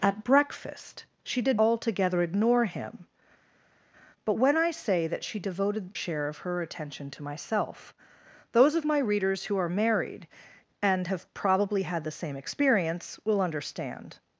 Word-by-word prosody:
At 200 +2 +1
breakfast 280 +4 +1 0.2
she 250 - -1
did 255 -4 +2
altogether 220 -5 +2
ignore 220 +8 +3
him, 190 - -8 1.2
but 210 - +2
when 270 +8 +4
I 330 +1 +3
say 195 - 0
that 160 - -5
she 210 - -4
devoted 195 +1 -3
share 150 -7 -3
of 150 - -9
her 180 -1 -3
attention 145 -3 -8
to 140 - -12
myself, 150 +9 -4 0.6
those 275 +7 +7
of 320 - 0
my 300 -1 +2
readers 195 -6 +1
who 205 -2 -1
are 180 -3 0
married, 215 +5 0 0.5
and 185 -3 +2
have 190 -1 -5
probably 195 0 +2
had 170 -4 -4
the 155 - -4
same 150 -3 -7
experience, 175 - 0
will 210 -2 +2
understand. 155 -6 -5
195 Hz, 150 wpm, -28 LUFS, 175-230 Hz, 1.2 s, those